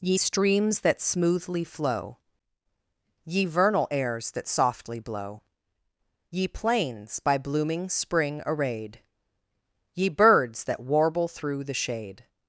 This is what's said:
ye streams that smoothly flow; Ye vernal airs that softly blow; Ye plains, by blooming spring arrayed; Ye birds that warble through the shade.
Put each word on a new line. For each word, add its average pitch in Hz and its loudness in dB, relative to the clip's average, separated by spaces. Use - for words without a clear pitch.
ye 185 2
streams 202 2
that - 2
smoothly 175 0
flow; 117 -4
Ye 185 0
vernal 180 2
airs 120 -2
that - -6
softly 120 0
blow; 104 -8
Ye 180 -2
plains, 143 -4
by 143 2
blooming 151 -2
spring 151 -2
arrayed; 120 -4
Ye 190 0
birds 160 4
that - -2
warble 160 2
through 143 -4
the 139 -6
shade. 110 -6